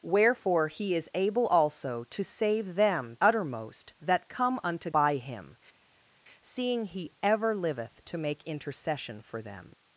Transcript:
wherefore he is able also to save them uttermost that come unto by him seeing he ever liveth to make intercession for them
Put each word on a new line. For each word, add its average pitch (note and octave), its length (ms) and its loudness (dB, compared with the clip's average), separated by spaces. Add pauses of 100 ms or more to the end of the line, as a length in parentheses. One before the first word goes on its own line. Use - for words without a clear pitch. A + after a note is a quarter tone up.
wherefore F#3 640 4
he F#3+ 260 -2
is D#3+ 180 -2
able G#3 340 2
also D3 580 2
to - 180 -6
save G#3+ 520 -2
them E3 460 0
uttermost D#3+ 800 0
that F3 260 0
come B3+ 360 0
unto E3+ 280 -4
by D3 240 4
him A#2+ 400 -10 (840)
seeing B3 420 -2
he F3+ 300 -8 (100)
ever G#3+ 320 2
liveth D3 500 -4
to - 120 -6
make D3+ 260 -4
intercession D3 760 -6
for A2+ 200 -10
them G2 300 -14 (260)